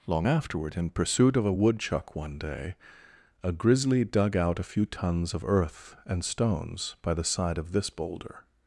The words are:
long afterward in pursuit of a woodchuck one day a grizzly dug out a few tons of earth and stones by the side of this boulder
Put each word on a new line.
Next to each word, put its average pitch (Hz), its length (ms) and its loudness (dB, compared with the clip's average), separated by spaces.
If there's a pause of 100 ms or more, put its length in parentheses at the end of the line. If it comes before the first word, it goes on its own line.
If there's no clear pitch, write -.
long 85 200 2
afterward 92 520 -2
in 85 140 -2
pursuit 127 440 4
of 110 100 2
a 98 80 2
woodchuck 101 600 0
one 76 240 -8
day 73 380 -8 (680)
a 90 100 0
grizzly 127 520 4
dug 104 320 2
out 87 240 2
a 92 40 -4
few 104 220 0
tons 85 480 -2
of 85 100 -4
earth - 520 0 (100)
and 90 180 -4
stones 85 800 -4
by 85 120 -2
the 82 100 -2
side 85 340 -2
of 82 140 -8
this 101 180 0
boulder - 540 -10 (240)